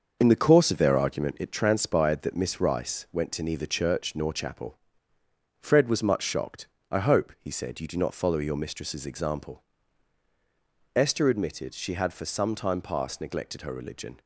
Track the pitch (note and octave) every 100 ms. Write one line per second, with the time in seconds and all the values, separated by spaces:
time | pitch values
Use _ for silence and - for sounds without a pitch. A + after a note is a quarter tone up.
0 | _ _ A#2+ A2+ - E3 E3 E2 D2+ C2+
1 | C#2 D2 C#2+ - - - G#2+ G#2+ - E2+
2 | D#2 D2+ - - F#2 - F2 B1 B1 -
3 | - E2+ E2 - E2 D#2 D2+ - E2+ F2
4 | - D2+ D#2 - C2 B1 A#1 - _ _
5 | _ _ _ _ _ _ - D3+ B2 A2+
6 | G#2+ - - - - - - _ _ G2
7 | G#2+ A#2+ - - D2+ - B1 B1+ D#2+ E2+
8 | F2 - F2+ D#2+ D2 D2 D2+ - D#2 D2
9 | C#2 C#2 D#2 D2+ - - _ _ _ _
10 | _ _ _ _ _ _ _ _ _ A#2
11 | C#3+ - C#3+ G#2+ E2 - C2 - - F2
12 | F2+ - E2 - G#2 G#2+ G2 F#2 - D#2
13 | C2 - C#2+ D#2+ - - D#2 B1+ B1 A1+
14 | A1+ C2